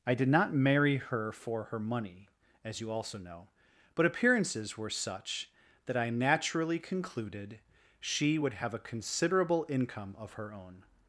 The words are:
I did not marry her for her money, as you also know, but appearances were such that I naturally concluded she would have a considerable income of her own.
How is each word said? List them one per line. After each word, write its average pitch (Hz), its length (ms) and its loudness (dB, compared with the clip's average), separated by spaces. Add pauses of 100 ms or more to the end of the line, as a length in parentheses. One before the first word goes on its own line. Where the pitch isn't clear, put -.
I 123 100 4
did 127 120 2
not 160 260 4
marry 139 440 6
her 110 340 -4
for 113 340 -6
her 113 140 -6
money, 107 480 -6 (380)
as 110 160 -8
you 110 100 -6
also 110 260 -6
know, 87 300 -14 (480)
but 165 100 4
appearances 170 720 2
were 110 120 -6
such - 600 -6 (360)
that 123 120 0
I 117 120 2
naturally 156 720 2
concluded 110 800 -6 (400)
she 151 400 2
would 139 160 0
have 110 200 -2
a 113 40 -6
considerable 165 920 0
income 117 500 -2
of 107 160 -10
her 107 200 -8
own. 92 300 -14 (240)